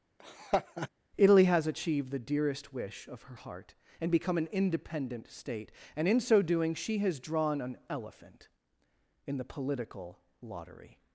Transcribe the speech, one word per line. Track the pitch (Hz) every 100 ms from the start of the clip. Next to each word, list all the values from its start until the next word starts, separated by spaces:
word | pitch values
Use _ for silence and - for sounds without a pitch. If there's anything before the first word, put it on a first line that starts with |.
| _ _ - - - 185 - - 165 _ _ -
Italy | 196 196
has | 185 175 156
achieved | 151 175 147 131
the | 135
dearest | 117 147 147 135 -
wish | 131 101 - -
of | 123
her | -
heart | 127 123 92 - _ _ -
and | 170
become | 165 185 175
an | 160
independent | 185 196 160 - 160 127 120 -
State | - - 113 107 - -
and | - 170
in | 240
so | - 214
doing | 165 165 165
she | 160 - 214
has | 202 143
drawn | 151 160 156 147
an | 127 123 _
elephant | 147 104 - 92 98 - _ _ _ _ _ _ _ -
in | 139
the |
political | 123 - 135 131 113 107 87 90 _ _
lottery. | 113 92 80 87 87 - _